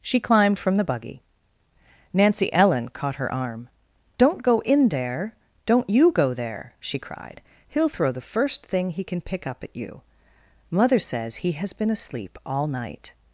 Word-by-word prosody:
She 250 - +1
climbed 205 -4 +4
from 190 -1 0
the 210 - +3
buggy. 125 - -7 0.9
Nancy 200 +1 +3
Ellen 170 -10 +4
caught 140 +2 -5
her 135 -3 -4
arm. 120 -2 -6 0.5
"Don't 270 +7 +4
go 240 -2 +4
in 275 -2 +4
there! 135 - -4 0.3
Don't 240 +1 +3
you 285 +12 +6
go 135 - +2
there," 115 -4 -8
she - - -5
cried. - - -14 0.3
"He'll 310 +2 +1
throw 135 - -1
the 130 0 -9
first 260 - -2
thing 185 -1 -2
he 195 +4 -6
can 175 -1 -6
pick 185 -2 -8
up 130 - -8
at - - -13
you. - - -11 0.7
Mother 240 +6 +4
says 115 -8 -1
he 175 -1 -2
has 185 +5 -4
been 215 0 -2
asleep 125 - 0
all 140 +3 -2
night." 125 -5 -8
185 Hz, 175 wpm, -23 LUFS, -, 0.9 s, you